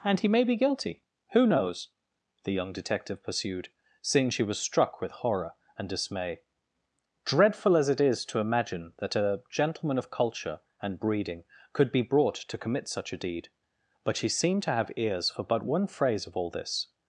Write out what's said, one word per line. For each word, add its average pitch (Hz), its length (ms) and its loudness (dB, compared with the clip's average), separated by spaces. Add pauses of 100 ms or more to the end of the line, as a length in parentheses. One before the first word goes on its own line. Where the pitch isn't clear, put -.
And 202 160 2
he - 80 2
may 226 160 6
be 240 120 4
guilty, 262 480 0 (300)
who 254 120 8
knows," 107 440 2 (540)
the 98 100 0
young 95 200 -2
detective 95 500 -4
pursued, 95 460 -6 (320)
seeing 131 300 2
she 120 140 0
was 101 140 -2
struck - 440 0
with 92 100 -4
horror 95 440 -2 (220)
and 98 120 -6
dismay, 90 500 -6 (880)
"dreadful 190 500 4
as 143 140 4
it 131 100 2
is 135 260 4
to - 140 -2
imagine 107 600 -2
that 101 180 -4
a 101 320 0
gentleman 151 480 -2
of 123 120 -4
culture 95 520 -4 (200)
and 95 200 -6
breeding 101 420 -2 (300)
could 135 180 2
be 127 100 2
brought 135 340 2
to - 220 -10
commit 120 300 -4
such - 240 -8
a 95 60 -8
deed." 87 320 -6 (560)
But 110 100 0
she 113 140 -2
seemed 185 340 0
to 143 100 -2
have 117 220 0
ears 101 360 -2
for - 120 -8
but 117 200 0
one 156 220 0
phrase 120 400 0
of - 120 -10
all 90 120 -2
this. - 380 -6 (200)